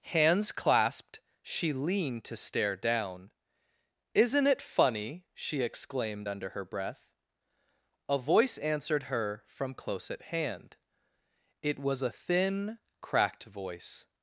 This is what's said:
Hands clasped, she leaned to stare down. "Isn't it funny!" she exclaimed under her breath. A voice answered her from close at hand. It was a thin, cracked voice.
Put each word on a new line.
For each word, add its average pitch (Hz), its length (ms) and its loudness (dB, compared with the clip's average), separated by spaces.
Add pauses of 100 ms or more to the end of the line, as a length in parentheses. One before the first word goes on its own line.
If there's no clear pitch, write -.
Hands 170 500 4
clasped, - 680 2 (240)
she - 300 -2
leaned 139 500 -2
to - 120 -4
stare 104 400 0
down. 98 560 -2 (840)
"Isn't 247 320 4
it 285 140 4
funny!" 127 720 0
she - 260 -2
exclaimed 113 640 -2
under 101 260 -6
her 98 180 -6
breath. 101 480 -8 (920)
A 143 120 0
voice 175 400 4
answered 151 460 -2
her 107 420 -4
from 131 280 -6
close - 360 -4
at - 120 -8
hand. 135 540 -6 (840)
It 147 160 0
was 139 240 -2
a 123 100 0
thin, 196 680 -2 (220)
cracked - 420 0
voice. 95 640 -8 (160)